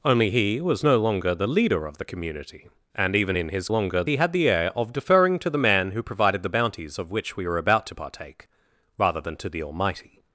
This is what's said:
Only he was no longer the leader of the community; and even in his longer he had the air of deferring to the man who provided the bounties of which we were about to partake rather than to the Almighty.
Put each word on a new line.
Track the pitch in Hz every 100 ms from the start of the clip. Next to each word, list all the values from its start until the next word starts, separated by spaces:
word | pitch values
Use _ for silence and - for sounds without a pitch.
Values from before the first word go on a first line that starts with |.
Only | 147 120 110
he | 120 101 117
was | 175 113
no | 147 123
longer | 110 98 90
the | 85 104
leader | 175 233 87
of | 76 73
the |
community; | - 90 82 76 73 80 - _ _
and | - 95
even | 104 95
in | 90 80
his | 95 90
longer | 110 95 90
he | 87 139
had | 170
the | 180 147
air | 87 85 -
of | 113
deferring | 131 - 185 185 180
to | 175
the | 143
man | 117 98 95
who | 104
provided | - 104 104 95
the | 95
bounties | 117 117 - 76 85
of | 82
which | 104 - -
we | 90
were | 85
about | 82 107 -
to |
partake | - 71 - 78 - - _ _ _ _ -
rather | 95 80
than | 78 78
to | 92
the | 80
Almighty. | 73 82 98 - - _ _